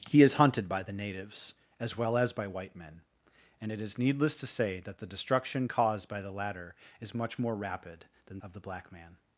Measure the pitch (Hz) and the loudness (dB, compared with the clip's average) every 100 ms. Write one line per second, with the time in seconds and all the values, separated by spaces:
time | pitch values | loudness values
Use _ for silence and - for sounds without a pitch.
0 | - 147 139 - 147 123 92 95 95 101 | 6 10 10 10 6 6 -4 -6 -4 -6
1 | 101 95 98 - - - _ _ 117 110 | -6 -8 -10 -10 -12 -14 _ _ -8 -2
2 | 117 120 120 110 101 92 95 90 82 82 | 2 2 2 0 -6 -6 -10 -14 -18 -20
3 | _ _ _ _ _ _ 107 107 107 - | _ _ _ _ _ _ -8 -6 -6 0
4 | 127 139 151 - 127 - 107 92 101 95 | 2 4 0 0 -4 0 0 -2 -10 -12
5 | 95 95 - 131 - 135 123 - 113 107 | -10 -8 0 0 2 -4 -2 2 2 2
6 | - 104 98 98 101 90 87 - - - | -6 -10 -8 -6 -6 -6 -12 -18 -20 -16
7 | 113 117 117 - 117 107 98 92 90 82 | -10 -6 -4 -2 -2 -2 -4 -6 -10 -18
8 | - _ - 95 101 98 98 90 - 87 | -20 _ -16 -14 -12 -12 -10 -10 -12 -20
9 | 85 87 _ | -20 -20 _